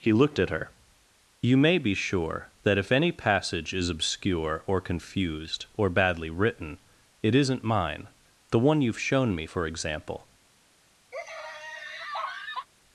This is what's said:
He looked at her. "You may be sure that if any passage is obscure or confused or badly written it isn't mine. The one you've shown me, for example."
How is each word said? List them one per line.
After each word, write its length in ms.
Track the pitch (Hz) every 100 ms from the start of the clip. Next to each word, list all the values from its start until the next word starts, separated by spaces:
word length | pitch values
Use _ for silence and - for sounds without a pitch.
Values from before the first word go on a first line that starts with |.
He 120 | 113
looked 260 | 107 147 147
at 100 | 87
her. 220 | 80 - _ _ _ _ _ _ _
"You 140 | 120 131
may 200 | 156 180
be 160 | 120
sure 580 | 95 - 95 80 80 - _
that 160 | 104 98
if 120 | 98
any 200 | 127 175
passage 600 | 165 113 98 - 87 78
is 160 | 95 87
obscure 760 | 80 - - 101 85 78 80
or 160 | - 92
confused 880 | - 85 - 101 90 78 80 - -
or 160 | - 101
badly 400 | 87 92 82 80
written 480 | 82 110 - 80 73 _ _ _ _
it 140 | 110
isn't 280 | 127 135 127
mine. 440 | 110 107 82 76 101 _ _ _ _
The 80 | 117
one 240 | 135 156
you've 160 | 123 104
shown 380 | - 135 123
me, 100 | 85
for 240 | 80 92 80
example." 600 | 82 82 76 - 78 - _ _ _ _ _ _ _ _ 554 - 640 622 302 311 311 - - - - 359 349 - - - _ _